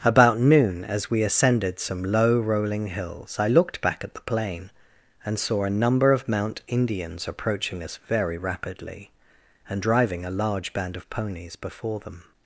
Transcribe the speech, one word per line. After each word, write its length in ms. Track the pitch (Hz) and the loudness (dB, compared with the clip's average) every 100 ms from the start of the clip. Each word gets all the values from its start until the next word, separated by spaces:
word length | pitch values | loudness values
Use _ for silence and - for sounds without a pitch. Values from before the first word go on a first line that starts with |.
About 360 | 120 113 120 113 | 6 8 8 6
noon, 440 | 127 156 110 90 | 6 6 6 0
as 280 | 98 104 - | -4 -4 -2
we 100 | 113 | 0
ascended 580 | 107 - 131 120 98 92 | 0 2 4 4 0 -4
some 240 | - 92 | -8 -4
low 360 | 92 110 113 120 | 0 2 4 2
rolling 480 | 110 107 104 104 104 | 2 0 0 -2 -4
hills, 500 | 92 87 82 - - | -6 -8 -10 -10 -2
I 100 | 107 | 4
looked 340 | 135 180 - | 4 2 -2
back 220 | - - | -2 -2
at 120 | - | -10
the 60 | - | -12
plain 500 | - 113 107 85 92 _ _ _ _ _ | -4 -4 -2 -6 -10 _ _ _ _ _
and 160 | 107 107 | -6 -4
saw 240 | - 104 | -2 0
a 60 | 98 | 0
number 420 | 101 117 127 135 | 2 2 4 4
of 160 | 131 123 | 2 0
mount 340 | 104 107 - - | -2 -2 -6 -4
Indians 600 | 120 120 98 85 85 - | -2 0 -2 -6 -8 -10
approaching 560 | 78 - 101 - 92 | -4 -4 -2 -4 -6
us 160 | 80 - - | -10 -12 -4
very 300 | 113 90 85 | -2 0 -2
rapidly 760 | 92 92 - 92 85 87 101 _ _ _ _ _ - | -6 -6 -8 -10 -12 -14 -18 _ _ _ _ _ -8
and 100 | 101 | -4
driving 460 | 107 117 117 87 | 2 2 2 -2
a 60 | 90 | -4
large 420 | 95 107 98 90 | -2 -2 -2 -4
band 240 | 98 92 90 | -6 -6 -8
of 100 | - | -8
ponies 440 | - 107 87 85 | -6 -6 -8 -12
before 440 | - 98 - 113 107 | -10 -12 -8 -6 -6
them. 240 | - 85 - _ | -10 -16 -20 _